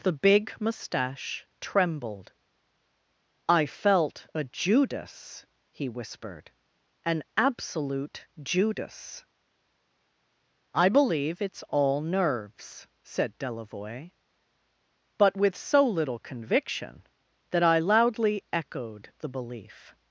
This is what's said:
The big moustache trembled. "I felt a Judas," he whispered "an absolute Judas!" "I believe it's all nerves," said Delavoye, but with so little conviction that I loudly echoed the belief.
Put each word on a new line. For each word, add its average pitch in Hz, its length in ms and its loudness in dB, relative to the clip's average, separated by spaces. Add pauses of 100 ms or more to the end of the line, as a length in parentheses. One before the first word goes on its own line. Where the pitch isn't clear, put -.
The 180 100 2
big 202 460 4
moustache 139 840 -4 (140)
trembled. 131 720 0 (1160)
"I 165 200 4
felt 175 680 2
a 151 120 -2
Judas," 175 1000 -2 (260)
he 135 180 -6
whispered 107 600 -10 (520)
"an 165 180 0 (140)
absolute 143 920 -4 (160)
Judas!" - 840 -4 (1500)
"I 175 140 4
believe 185 540 2
it's - 260 -8
all 143 320 2
nerves," 156 880 -2 (160)
said - 340 -4
Delavoye, 113 760 -8 (1040)
but 196 200 4
with 196 220 2
so 285 300 4
little 156 320 -2
conviction 113 840 -4 (480)
that 175 140 2
I 165 160 6
loudly 214 640 2 (100)
echoed 117 680 -6
the 143 80 -6
belief. 120 680 -10 (160)